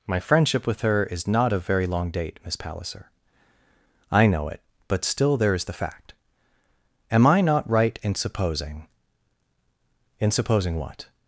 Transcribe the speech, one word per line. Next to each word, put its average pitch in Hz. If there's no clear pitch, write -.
"My 92
friendship 151
with 113
her 104
is 87
not 117
of 92
very 95
long 87
date, 82
Miss 87
Palliser." -
"I 107
know 76
it, -
but 95
still 143
there 107
is 90
the -
fact. -
Am 117
I 175
not 151
right 113
in 101
supposing" 78
"In 107
supposing 98
what?" -